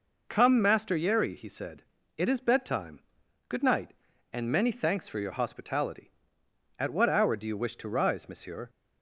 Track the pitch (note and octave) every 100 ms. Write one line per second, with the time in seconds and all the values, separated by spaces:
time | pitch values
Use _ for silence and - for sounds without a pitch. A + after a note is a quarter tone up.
0 | _ _ _ - B3+ B3+ G3+ G#3+ - E3+
1 | E3+ A3+ B2+ F2+ G2+ - F#2 D#2 _ _
2 | _ - F#3 C4 - C4 - A#2+ E2+ D2+
3 | _ _ _ _ _ B3 C4+ C#3+ F2 -
4 | _ _ _ A#2+ A#2 D#3 A#3+ - D#3 G3
5 | - A2 G2+ G2+ A#2+ - - C#3+ B2 -
6 | - _ _ _ _ _ _ - C3+ D3
7 | A3 D#3+ G3+ G#2+ A2 G#2 A#2 - A2 A#2+
8 | F3+ G2 - F#2 - F2 A#2+ _ _ _